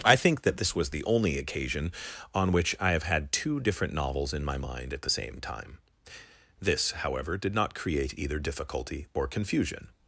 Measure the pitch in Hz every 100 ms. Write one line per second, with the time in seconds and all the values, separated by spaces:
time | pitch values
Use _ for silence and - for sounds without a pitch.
0 | 110 131 175 147 95 - - 87 82 78
1 | - 117 101 69 67 76 65 73 82 -
2 | - - - 95 92 90 85 - 92 82
3 | 87 80 71 - 151 147 123 92 87 78
4 | 69 67 71 73 71 67 64 62 65 71
5 | - - 52 - - 57 - - _ _
6 | - - - - _ _ 98 76 - -
7 | 71 65 69 98 - 107 - - 95 73
8 | 65 - 71 76 71 69 73 64 65 73
9 | - - 67 - 101 156 - - - _